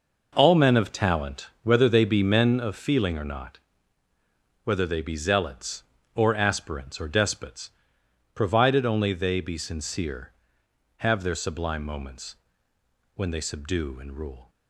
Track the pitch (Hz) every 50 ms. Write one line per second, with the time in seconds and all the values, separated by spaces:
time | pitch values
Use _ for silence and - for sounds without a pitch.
0 | _ _ _ _ _ _ _ 143 139 165 180 165 143 131 123 117 101 - - -
1 | 107 95 87 78 73 71 71 - - - _ _ _ 110 117 120 131 123 107 113
2 | 110 101 110 104 98 98 104 113 120 120 120 123 120 107 95 - - - 147 131
3 | 101 90 82 76 76 73 71 67 67 - - _ _ _ _ _ _ _ _ _
4 | _ _ _ _ _ _ _ _ _ _ _ _ _ 117 107 92 92 85 87 80
5 | 78 85 80 76 73 90 101 101 87 71 65 - - - - - _ _ _ _
6 | _ _ _ - 110 110 107 104 104 101 95 - - - 80 69 67 67 - -
7 | 78 76 73 107 104 98 - - - - _ - - - _ _ _ _ _ _
8 | _ _ _ _ _ _ _ - 113 90 110 113 123 135 135 139 123 120 107 107
9 | 104 101 98 85 95 92 92 92 85 90 85 80 - - 82 80 76 - - -
10 | 87 76 65 60 67 - _ _ _ _ _ _ _ _ _ _ _ _ _ _
11 | - 113 113 101 90 90 82 - - 92 80 80 85 82 78 78 76 76 76 73
12 | 67 65 65 65 - - - _ _ _ _ _ _ _ _ _ _ _ _ _
13 | _ _ _ - 98 87 80 80 - - - 73 71 - 95 85 78 69 65 64
14 | 67 69 67 71 78 71 65 62 - _ _ _ _